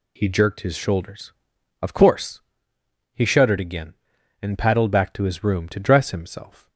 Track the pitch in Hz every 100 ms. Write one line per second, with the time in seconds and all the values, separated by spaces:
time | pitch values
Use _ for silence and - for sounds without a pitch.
0 | _ _ 101 92 104 - 92 85 - 98
1 | 90 101 - _ _ _ _ _ - -
2 | 202 - - - _ _ _ _ _ _
3 | _ - 113 143 127 95 90 85 78 _
4 | _ _ _ _ 101 98 113 110 113 101
5 | 92 - 98 87 104 92 82 - 101 139
6 | - 87 85 - - _ _